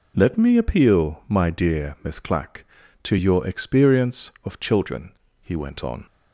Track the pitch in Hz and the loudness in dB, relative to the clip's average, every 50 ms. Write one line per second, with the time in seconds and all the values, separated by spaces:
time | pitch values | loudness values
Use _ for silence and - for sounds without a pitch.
0 | _ _ _ - - - - 220 226 240 240 233 233 - - 190 139 113 101 87 | _ _ _ 2 2 2 4 2 2 4 4 4 2 2 2 4 4 6 4 4
1 | 78 76 78 - _ - 104 98 87 85 82 - 92 85 80 78 73 73 73 _ | 2 -2 -6 -10 _ -2 0 0 0 0 -2 0 -2 0 0 -2 -4 -8 -12 _
2 | - 78 76 - - - 95 76 67 - _ - - _ _ _ _ _ _ _ | -12 -12 -12 -12 -6 -4 -4 -4 -4 -10 _ -20 -20 _ _ _ _ _ _ _
3 | _ - 107 95 90 95 90 90 - 95 - - - - - 131 139 139 131 127 | _ -2 -2 0 2 2 2 2 0 -4 -8 -8 -8 0 2 4 4 4 4 2
4 | 123 123 123 - - - _ _ _ - - - - - 117 101 90 - - 58 | 0 -2 -4 -8 -12 -12 _ _ _ -14 -12 -10 -2 0 0 0 0 -2 -8 -12
5 | 82 92 _ _ _ _ _ _ _ - 90 80 73 69 71 - - 64 60 - | -12 -16 _ _ _ _ _ _ _ -8 -6 -6 -6 -8 -10 -10 -8 -8 -8 -10
6 | - _ _ _ _ _ | -14 _ _ _ _ _